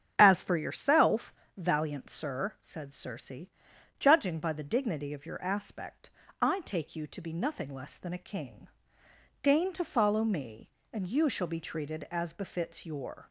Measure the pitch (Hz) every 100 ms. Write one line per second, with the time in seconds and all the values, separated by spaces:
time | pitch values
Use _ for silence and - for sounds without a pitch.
0 | _ - 202 180 - 170 151 - - 311
1 | 165 220 - _ _ - 170 151 156 143
2 | - - 147 131 196 - - 160 143 -
3 | 135 117 - 127 180 _ - - - _
4 | 269 302 196 160 165 151 143 233 269 151
5 | 143 143 170 156 185 202 - - 95 _
6 | - _ - _ 247 381 - 185 - 160
7 | 151 - 165 165 247 - 139 135 131 -
8 | 175 175 - 196 143 - - _ _ _
9 | - - _ _ 285 294 370 349 339 247
10 | 208 214 226 175 123 110 - _ _ 220
11 | 180 262 311 - 165 165 - 160 147 156
12 | - 170 170 - 196 - 165 - 165 147
13 | 120 - -